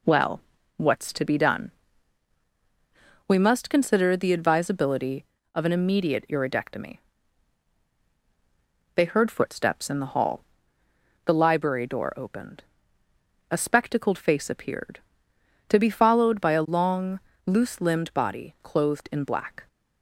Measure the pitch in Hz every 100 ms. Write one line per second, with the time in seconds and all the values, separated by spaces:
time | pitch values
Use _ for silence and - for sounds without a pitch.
0 | - 147 135 - _ _ _ - 156 117
1 | - - 156 151 147 - - _ _ _
2 | _ _ _ _ _ _ _ _ _ _
3 | - _ - 190 202 247 - 294 262 202
4 | 180 185 180 175 165 160 175 190 143 135
5 | 131 135 _ _ _ 170 165 175 185 196
6 | 175 110 - 143 131 113 - 104 - -
7 | _ _ _ _ _ _ _ _ _ _
8 | _ _ _ _ _ _ _ _ _ -
9 | 170 214 226 - - - 104 - - 143
10 | 135 127 - - _ _ _ _ _ _
11 | _ _ - 160 160 160 151 127 123 127
12 | 73 - 120 101 - - _ _ _ _
13 | _ _ _ _ _ 165 - 240 - 233
14 | - 185 - 147 - - - - - -
15 | _ _ _ _ _ _ _ 208 220 -
16 | 226 233 226 214 165 160 156 175 180 185
17 | 185 190 _ _ - 190 247 - 170 165
18 | 165 - 110 117 - _ - 156 147 147
19 | - 151 135 76 - - - _ _ _